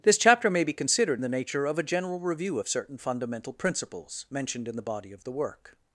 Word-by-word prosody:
This 210 Hz, -1 st, +8 dB
chapter 235 Hz, 0 st, +8 dB
may 175 Hz, -3 st, +3 dB
be 150 Hz, -2 st, -2 dB
considered 150 Hz, -, +3 dB
the 130 Hz, -, -1 dB
nature 130 Hz, +3 st, -2 dB
of 150 Hz, +2 st, -1 dB
a 170 Hz, -, +2 dB
general 180 Hz, +2 st, -2 dB
review 175 Hz, +2 st, -2 dB
of -, -, -7 dB
certain 135 Hz, -, -2 dB
fundamental 125 Hz, -2 st, -5 dB
principles -, -, -4 dB
mentioned 130 Hz, -4 st, -4 dB
in 115 Hz, -, -7 dB
the 120 Hz, -, -6 dB
body 105 Hz, -3 st, -7 dB
of 100 Hz, -1 st, -19 dB
the 125 Hz, -, -8 dB
work. 145 Hz, -, -6 dB
140 Hz, 220 wpm, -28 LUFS, 125-180 Hz, -, This